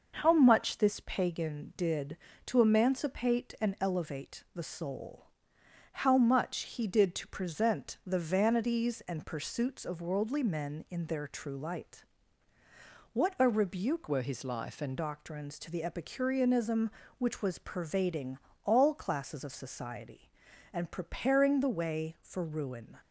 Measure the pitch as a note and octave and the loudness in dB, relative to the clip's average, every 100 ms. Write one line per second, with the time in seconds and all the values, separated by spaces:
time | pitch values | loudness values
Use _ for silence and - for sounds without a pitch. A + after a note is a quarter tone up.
0 | _ - D#4 E4 B3 A3 - - G#3 - | _ 2 4 8 8 8 4 2 0 2
1 | - - F3+ E3 D#3+ D3 - - E3+ D#3 | -6 -2 -2 0 -4 -4 -10 -4 -2 -2
2 | C#3 E3 - - - B3 A3 G#3+ A#3+ C4 | -4 -10 -16 -18 0 4 6 6 4 2
3 | C4+ - B3 A#3+ - - G#3 F#3+ F#3+ F3+ | -2 -2 0 0 -2 -4 -2 0 0 0
4 | D3+ C#3 - - _ F3 D#3+ - D3+ C3 | -2 -8 -10 -16 _ -10 -8 -6 -8 -6
5 | - - - _ _ _ _ - - - | -10 -14 -20 _ _ _ _ -20 -20 -2
6 | C#4 C4 A#3 B3+ - - - - A3 A3 | 2 6 6 4 2 -6 -8 -6 0 4
7 | F#3+ - - - F3+ D#3 A3+ E3 - - | 4 2 -10 -6 -6 2 2 2 -4 -14
8 | - F3+ D#3+ F#3+ A3 A#3 A3+ A#3 A#3 A3+ | -2 -2 2 2 4 2 0 0 -2 -4
9 | - D#3+ - D#3 - - B3 - - E3+ | -8 -8 -6 -8 -6 -2 -2 -4 -8 -6
10 | E3+ G3 A3 D4 B3 D#3 C#3+ D3+ - F3 | -2 0 0 0 0 -2 -4 -8 -6 -6
11 | D#3+ D#3 D3 - C#3+ C#3 D3+ F3 - - | -4 -4 -6 -8 -8 -6 -6 -8 -10 -20
12 | _ _ _ _ _ _ _ - - - | _ _ _ _ _ _ _ -20 -20 -20
13 | _ A3 F4+ - B3+ G#3+ F#3+ F3 G#3 E4 | _ 0 0 2 2 4 0 -2 -2 -4
14 | - C#3 B2+ B2 C3 A#2+ A2 - C#3 C3 | -2 -2 -2 -4 -4 -4 -6 -6 -6 -4
15 | D#3 D3 - D3+ C#3+ - - E3+ D3+ - | -6 -6 -10 -10 -10 -10 -8 -6 -4 -6
16 | - - C4 C4 B3 B3 A3 A3+ A3 - | -10 -4 -2 2 2 2 2 -2 -2 -6
17 | - _ B3 - G3 - - F#3 D#3+ F#3+ | -20 _ -2 0 -4 -4 -8 -8 -2 0
18 | F#3 D#3+ C3 C3 _ _ - A#3 C#4+ - | 0 -2 -6 -10 _ _ 2 4 4 2
19 | - D3 C3+ C#3 C#3 - B2+ - B2 A2+ | -4 -4 -4 -8 -10 -10 -12 -10 -8 -8
20 | A2+ A#2 _ _ - - - F3+ F3 - | -12 -18 _ _ -20 -20 -8 -6 -4 -6
21 | E3+ - C4 C4+ C#4 C#4+ C4+ F3+ E3 D#3 | -8 -2 2 4 6 4 2 0 -2 -2
22 | D#3+ - - F#3+ E3 D3+ C#3 B2 A2 C3+ | -4 -8 -8 -6 -4 -4 -4 -6 -12 -20
23 | _ | _